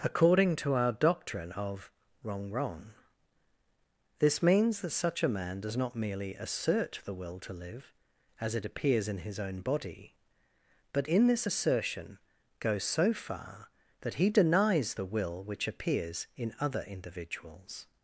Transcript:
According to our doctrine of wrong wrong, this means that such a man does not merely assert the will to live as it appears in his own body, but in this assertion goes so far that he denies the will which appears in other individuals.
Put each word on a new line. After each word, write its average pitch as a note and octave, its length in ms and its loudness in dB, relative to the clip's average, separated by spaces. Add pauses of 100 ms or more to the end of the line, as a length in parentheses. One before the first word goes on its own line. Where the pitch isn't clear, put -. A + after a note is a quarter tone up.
According F3 540 6
to C#3+ 160 0
our B2 180 4
doctrine G#2 600 0
of G2+ 400 -6 (320)
wrong G2+ 260 -4
wrong, G#2+ 440 -6 (1300)
this D3+ 220 4
means G3+ 380 4
that E3 120 -6
such - 340 -2
a B2 100 2
man F#2 240 -4
does G#2+ 160 -6
not B2+ 180 -2
merely G2+ 420 -4
assert - 680 -2
the G2+ 100 -6
will F2+ 280 -6
to - 120 -10
live F2+ 380 -12 (480)
as A2 160 -2
it G#2 100 -2
appears A2 440 2
in G2+ 80 -2
his F#2+ 240 -6
own F#2+ 180 -4
body, F#2+ 560 -4 (760)
but C#3 160 0
in G3+ 180 6
this A#3+ 220 2
assertion G2+ 720 -2 (400)
goes G#2+ 240 0
so F#3+ 280 2
far - 580 -8 (320)
that A#2+ 140 -4
he F#3+ 140 4
denies F#3 640 4
the G2 140 -4
will F#2+ 400 -2
which G#2 240 -6
appears F#2+ 640 -2
in A2+ 240 -6
other B2+ 220 -2
individuals. F2+ 1040 -12 (180)